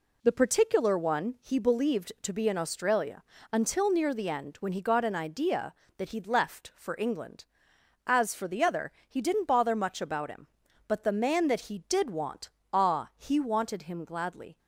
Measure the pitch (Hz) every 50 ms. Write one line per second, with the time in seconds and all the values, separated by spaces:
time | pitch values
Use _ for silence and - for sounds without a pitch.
0 | _ _ _ _ _ 233 233 - 254 - - - 440 440 - 370 240 208 196 180
1 | 165 160 156 147 175 240 254 _ _ - 262 269 202 247 240 233 277 302 277 202
2 | 180 - - _ - - 185 208 220 214 196 175 165 156 - - 185 185 220 202
3 | 156 - 92 - _ _ - - - - - 220 226 - - 359 403 415 370 339
4 | 311 294 269 220 202 180 151 143 139 143 147 - - 196 180 196 185 226 226 240
5 | 240 220 196 170 160 160 160 - 302 370 269 147 - 160 - _ _ _ _ -
6 | 190 - - 220 170 190 240 233 165 - - - _ - _ _ - - - -
7 | 208 240 220 160 120 - - - - _ _ _ _ _ _ _ _ _ _ _
8 | _ - 254 247 233 202 - - 202 175 175 220 320 349 190 156 147 143 _ _
9 | _ _ _ 262 220 330 381 427 359 - 262 240 233 233 226 220 196 180 - -
10 | 185 151 156 151 151 139 - - 151 _ _ _ _ _ _ _ _ - 214 202
11 | - 214 202 208 233 269 311 349 339 294 240 - - - 208 196 - _ 349 381
12 | 392 262 175 156 151 135 - - - - _ _ _ _ - 190 196 185 165 147
13 | 123 - _ _ - - 277 302 277 233 214 220 226 220 220 180 151 165 175 170
14 | 160 - 165 170 170 180 175 147 113 - 165 _ _